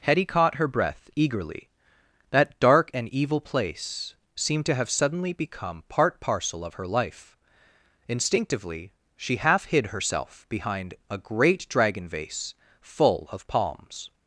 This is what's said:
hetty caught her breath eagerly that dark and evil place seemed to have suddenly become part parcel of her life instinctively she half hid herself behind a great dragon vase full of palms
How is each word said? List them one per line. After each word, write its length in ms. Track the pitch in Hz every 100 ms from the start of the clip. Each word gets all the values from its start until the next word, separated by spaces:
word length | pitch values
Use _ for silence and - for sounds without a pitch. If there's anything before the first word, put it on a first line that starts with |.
hetty 240 | - 156
caught 300 | 190 170 165
her 120 | 135 156
breath 420 | 120 87 - -
eagerly 540 | - 151 113 78 - _ _ _ _ _ _ _
that 280 | 135 147 _
dark 300 | 127 151 160
and 140 | 127 117
evil 320 | 135 143 151
place 760 | - 135 92 - - - - _ _
seemed 300 | - - 156
to 100 | 151
have 140 | 131 120
suddenly 440 | - 143 170 185
become 500 | 175 160 - 92 82 -
part 300 | - 165 -
parcel 460 | - 104 - 85
of 100 | 85
her 140 | - 92
life 480 | 113 98 - - _ _ _ _ _ _ _ -
instinctively 840 | 123 - 220 226 113 87 82 90 _ _
she 200 | _ -
half 300 | 120 156 190
hid 220 | - 160 98
herself 600 | 101 - 80 62 - _
behind 460 | 107 110 98 92 - _
a 80 | 101
great 500 | - 110 151 185 -
dragon 400 | 131 107 101 87
vase 460 | 82 76 - - - _ _
full 480 | - - 143 87 -
of 160 | - -
palms 600 | 120 92 - - - - _